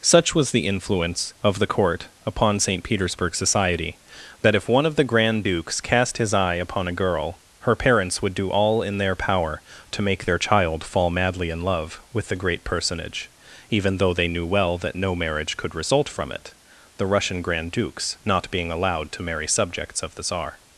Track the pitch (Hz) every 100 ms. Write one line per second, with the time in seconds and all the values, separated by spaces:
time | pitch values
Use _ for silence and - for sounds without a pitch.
0 | - 170 - 165 135 120 78 98 - 95
1 | 85 87 - - 107 98 104 - 95 85
2 | - - - - 110 101 - 90 - 107
3 | 92 - 90 - 95 107 95 85 80 -
4 | - - - - 113 104 - 123 160 151
5 | 131 113 110 110 101 87 - - - 120
6 | 123 - 110 101 90 87 90 101 90 87
7 | 95 78 78 87 _ _ - 110 135 117
8 | 95 - 101 92 95 101 107 110 98 101
9 | 98 92 - 95 80 76 - - - -
10 | 101 95 - 87 - 104 87 80 - 95
11 | 87 87 92 87 85 82 90 87 80 -
12 | - 117 - 95 92 85 - 87 - 85
13 | 80 - - _ - - - 107 95 95
14 | 95 87 87 85 85 98 90 87 87 -
15 | 95 87 80 76 78 - 85 80 78 139
16 | 143 - 71 50 - - - - - -
17 | 98 101 - 90 87 85 82 123 95 -
18 | - - 107 92 - 92 85 82 95 82
19 | 76 - 87 80 78 - 90 85 78 -
20 | - - - 90 73 - _